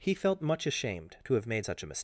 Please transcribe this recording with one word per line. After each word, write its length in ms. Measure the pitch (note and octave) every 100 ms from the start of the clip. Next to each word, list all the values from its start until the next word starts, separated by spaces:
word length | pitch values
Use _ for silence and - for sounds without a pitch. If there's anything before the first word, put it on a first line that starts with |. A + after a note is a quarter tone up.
He 140 | -
felt 260 | F#3+ G3 F#3+
much 240 | D#3 D#3+
ashamed 520 | D3+ - A#2+ F2+ D#2+ -
to 80 | -
have 120 | B2
made 220 | G#2+ A2+
such 180 | G2+ F2+
a 60 | D#2+
mistake. 60 | C2+